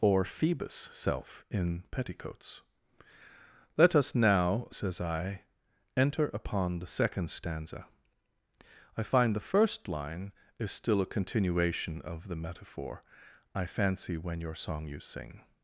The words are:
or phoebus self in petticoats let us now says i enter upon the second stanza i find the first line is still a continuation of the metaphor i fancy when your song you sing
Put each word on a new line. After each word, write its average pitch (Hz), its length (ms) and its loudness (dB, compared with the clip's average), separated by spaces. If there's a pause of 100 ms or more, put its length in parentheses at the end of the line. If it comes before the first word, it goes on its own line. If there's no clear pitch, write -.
or 98 240 4
phoebus - 480 -2
self - 760 -4
in 87 400 0
petticoats - 680 -8 (1160)
let - 180 8
us 143 200 6
now 101 560 4
says - 280 -4
i 87 440 -4 (520)
enter 143 380 2
upon 92 460 -2
the 87 80 -6
second 104 420 0
stanza - 580 -6 (1080)
i 113 60 -2
find 120 320 4
the 104 40 0
first - 480 2
line 82 460 -4 (260)
is 110 120 -2
still 104 300 2
a 95 40 4
continuation 87 960 0
of 85 260 -8
the 90 80 -6
metaphor 82 680 -8 (520)
i 92 120 0
fancy 92 520 0
when 85 220 -4
your 80 160 -6
song 78 320 -4
you 73 120 -8
sing - 440 -12 (200)